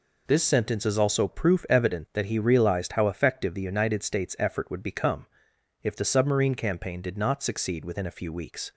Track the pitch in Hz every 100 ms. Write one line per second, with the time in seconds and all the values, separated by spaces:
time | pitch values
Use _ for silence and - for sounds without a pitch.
0 | _ _ - 156 - 131 110 110 107 104
1 | 104 - 98 - 170 185 - 123 117 87
2 | 78 - 101 113 110 123 107 90 90 -
3 | 107 - 135 - 92 95 95 101 110 107
4 | - 104 92 - 104 - - 87 101 -
5 | 147 78 - _ _ _ _ _ 107 -
6 | - 135 139 139 135 127 110 87 95 87
7 | 90 98 110 139 - 107 - 82 82 85
8 | 92 - 85 82 78 - -